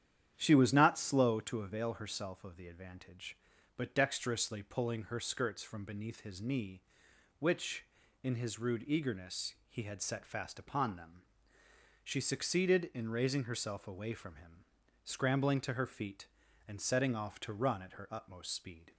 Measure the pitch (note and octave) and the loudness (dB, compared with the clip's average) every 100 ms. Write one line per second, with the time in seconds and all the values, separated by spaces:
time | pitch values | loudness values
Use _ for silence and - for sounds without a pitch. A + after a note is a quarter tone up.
0 | _ _ _ - - D3 B2 C#3+ D#3+ - | _ _ _ -4 8 10 10 10 8 6
1 | - C#3 B2 A2 - A2+ G2 G#2+ A#2 A2 | 2 4 6 4 -2 -6 -4 -2 -2 -4
2 | A2 - G2 F#2 G2 F2 F2 E2+ F#2 F2+ | -8 -6 -8 -8 -12 -12 -14 -12 -12 -14
3 | - F#2 - - _ _ _ - B2 - | -16 -14 -14 -16 _ _ _ -8 0 2
4 | C3 - B2 A2+ - G#2+ F#2 - A#2+ A2+ | 2 2 -2 -2 -2 -4 -4 -2 0 -2
5 | G2+ A#2 - - A#2+ G2+ - G#2+ G2 G2+ | -4 -6 -4 -2 -2 -2 -10 -10 -8 -6
6 | A2 - G#2+ F#2 A2+ C3+ G2 F#2 _ _ | -8 -8 -12 -6 -2 -2 -4 -10 _ _
7 | - _ _ _ D3+ E3+ - - - _ | -20 _ _ _ 0 0 -4 -8 -12 _
8 | _ _ C3+ A#2 A#2+ G#2+ A#2+ A#2 C3+ D#3 | _ _ -2 -2 -2 -2 0 0 0 0
9 | C3+ G2 F#2 - - - _ - G#2 G2+ | 0 -4 -6 -8 -8 -10 _ -8 -6 -6
10 | - G#2+ - A2 F#2 - - C#3+ B2 F2+ | -4 -6 -6 -8 -8 -12 -6 0 0 -2
11 | E2 F2 _ _ _ - - - - _ | -14 -18 _ _ _ -20 -20 -20 -20 _
12 | - C#3+ - C3 - F3 F#3 F#3 E3 B2+ | -4 -4 -2 -4 0 2 6 4 2 -4
13 | A2+ A#2 C3 C#3 A#2 A#2 G#2+ G2+ - F#2 | -2 2 2 2 -2 -4 -4 -6 -8 -6
14 | G#2+ A2+ F#2+ D#2 E2+ E2 - _ _ _ | -6 -6 -10 -14 -20 -20 -20 _ _ _
15 | - - C3 C3+ C#3 C#3 C3+ B2+ C3 - | -12 0 2 4 4 2 0 -2 -4 -2
16 | G#2 G2 - _ _ _ - G2+ - B2+ | -6 -6 -20 _ _ _ -12 -6 2 4
17 | C3+ A2+ G#2 - - G#2 C3 G#2 F#2 - | 4 0 -4 -8 -8 0 0 0 -6 -14
18 | G2 A2 - F2+ - - F#2+ E2 E2 | -10 -10 -10 -12 -8 -8 -10 -16 -20